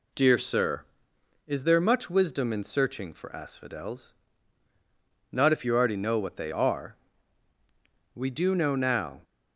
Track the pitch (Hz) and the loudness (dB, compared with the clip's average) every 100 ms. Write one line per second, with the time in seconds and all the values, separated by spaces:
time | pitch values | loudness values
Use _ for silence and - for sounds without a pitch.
0 | _ - 131 120 - 113 90 73 - _ | _ 2 4 4 2 0 0 -4 -10 _
1 | _ _ _ _ - 143 143 170 185 240 | _ _ _ _ -6 -2 2 4 4 2
2 | - 180 180 139 120 107 98 - 131 - | 2 2 2 0 -2 -2 -2 0 0 -2
3 | 92 - - 78 76 - 85 78 92 127 | -10 -10 -12 -12 -12 -14 -12 -8 -8 -10
4 | - _ _ _ _ _ _ _ _ _ | -14 _ _ _ _ _ _ _ _ _
5 | _ _ _ 123 147 156 123 120 123 98 | _ _ _ 2 2 2 2 2 2 0
6 | 107 113 95 - 80 80 127 78 73 - | 0 0 -2 -4 -6 0 0 0 -8 -18
7 | _ _ _ _ _ _ _ _ _ _ | _ _ _ _ _ _ _ _ _ _
8 | _ - 131 127 185 185 147 135 131 120 | _ -6 -4 0 0 2 2 2 2 0
9 | 80 69 _ _ _ | -2 -10 _ _ _